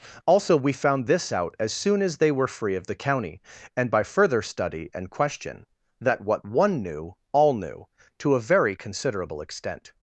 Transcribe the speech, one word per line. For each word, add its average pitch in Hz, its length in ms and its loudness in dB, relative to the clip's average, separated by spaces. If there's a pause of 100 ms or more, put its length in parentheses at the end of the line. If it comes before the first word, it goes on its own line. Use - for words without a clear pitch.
(240)
Also 185 320 6
we 135 160 2
found 135 340 0
this 156 280 0
out 90 260 -2
as 110 140 -2
soon 202 300 0
as 170 140 -2
they 156 140 4
were 131 160 2
free 101 280 -4
of 90 120 -6
the 104 80 -6
county, 123 460 -4 (340)
and 123 160 -2
by 107 120 4
further 151 380 2
study 85 540 -6
and 92 160 -10
question - 540 -6 (360)
that 120 200 0
what 104 240 0
one 151 380 0
knew, 82 320 -10 (180)
all 147 200 6
knew, 78 340 -8 (320)
to 143 160 2
a 123 60 0
very 117 340 2
considerable 95 680 -6
extent. - 520 -12 (180)